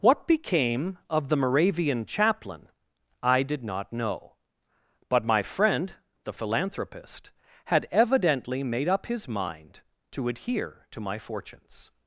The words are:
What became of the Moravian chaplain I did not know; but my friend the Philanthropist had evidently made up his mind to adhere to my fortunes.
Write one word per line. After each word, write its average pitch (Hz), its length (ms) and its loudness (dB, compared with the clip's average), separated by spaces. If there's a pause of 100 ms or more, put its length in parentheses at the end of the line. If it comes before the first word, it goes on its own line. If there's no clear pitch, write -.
What 247 240 6
became 170 720 0 (120)
of 156 180 0
the 147 80 2
Moravian 139 680 2
chaplain 208 640 -2 (520)
I 127 200 4
did 139 200 -4
not 98 300 -4
know; 117 440 -4 (760)
but 117 160 2
my 110 160 4
friend 185 500 0 (320)
the 107 80 -6
Philanthropist 113 1000 -6 (340)
had 165 260 2
evidently 165 720 2
made 127 240 -2
up 190 180 -2
his 233 220 -6
mind 87 540 -6 (300)
to 120 160 -4
adhere 120 640 -6
to - 80 -10
my 104 180 -4
fortunes. - 720 -12 (180)